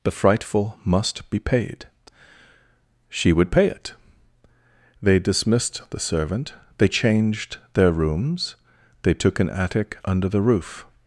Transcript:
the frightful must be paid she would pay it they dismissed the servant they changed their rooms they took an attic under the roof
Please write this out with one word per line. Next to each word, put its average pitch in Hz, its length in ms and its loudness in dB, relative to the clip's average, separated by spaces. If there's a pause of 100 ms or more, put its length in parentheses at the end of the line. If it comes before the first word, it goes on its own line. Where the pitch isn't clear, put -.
the 98 80 0
frightful 104 720 0
must - 460 -2
be 104 100 -4
paid - 460 -4 (1200)
she - 240 2
would 87 180 2
pay 190 160 4
it - 260 -10 (1080)
they 98 180 6
dismissed 107 720 0
the - 80 -10
servant 87 540 -4 (260)
they 101 80 4
changed 110 720 0 (160)
their 92 180 4
rooms 82 640 -2 (480)
they 90 100 2
took - 260 0
an 92 120 0
attic 92 520 -4
under 92 240 -2
the 101 140 0
roof 107 440 -2 (220)